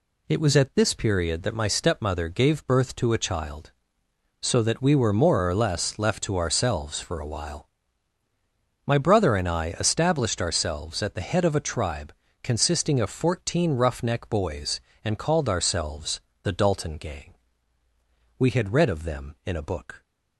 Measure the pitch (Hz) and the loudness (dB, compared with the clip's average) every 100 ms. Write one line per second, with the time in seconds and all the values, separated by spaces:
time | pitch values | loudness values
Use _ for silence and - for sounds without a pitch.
0 | _ _ _ 151 151 143 135 - 220 - | _ _ _ 2 4 4 4 2 0 2
1 | 113 98 85 82 98 113 107 - 165 160 | 0 2 0 -2 -4 -2 -2 0 0 0
2 | 104 90 82 87 135 156 - 127 127 - | -2 -2 -4 2 2 2 0 2 0 -2
3 | 120 113 - 82 78 76 - _ _ _ | 0 0 -2 -4 -6 -12 -16 _ _ _
4 | _ _ _ _ - 123 110 113 135 147 | _ _ _ _ 0 2 2 2 4 4
5 | 113 101 165 120 90 92 113 85 - - | 4 4 4 4 2 2 0 0 -4 0
6 | 107 - - 92 82 - 123 90 76 - | -2 -2 -4 -2 0 0 0 -2 -6 -10
7 | - 82 76 73 76 73 - _ _ _ | -8 -8 -8 -8 -10 -12 -16 _ _ _
8 | _ _ _ _ _ _ _ _ - 143 | _ _ _ _ _ _ _ _ 0 2
9 | 139 214 185 101 87 85 82 - - - | 6 6 6 2 0 -2 -2 -2 -2 2
10 | 170 160 110 - 87 - 90 76 80 - | 0 2 -2 -2 -2 -2 -2 -6 -8 -6
11 | 101 - 87 175 175 147 - - 95 76 | -6 -6 -2 0 2 0 -2 -2 -2 -4
12 | 76 - _ _ - 113 - - - 135 | -12 -20 _ _ -4 0 2 0 0 0
13 | 98 - 160 180 - 170 175 127 123 - | 0 0 -2 -2 -4 -2 0 2 2 0
14 | 120 117 - 110 87 71 73 - _ _ | -4 -4 -2 -2 -2 -6 -8 -8 _ _
15 | 110 104 - 160 139 90 - 90 78 76 | -4 -4 0 0 2 0 0 -2 -4 -8
16 | - - _ _ 107 90 101 98 87 76 | -8 -10 _ _ -6 2 2 2 -6 -10
17 | 80 71 - - _ _ _ _ _ _ | -10 -14 -18 -20 _ _ _ _ _ _
18 | _ _ _ _ 131 127 98 127 156 80 | _ _ _ _ 0 2 0 2 2 0
19 | 82 71 69 - - 85 76 87 - - | -6 -8 -10 -10 -6 -6 -4 -8 -8 -20
20 | _ _ _ | _ _ _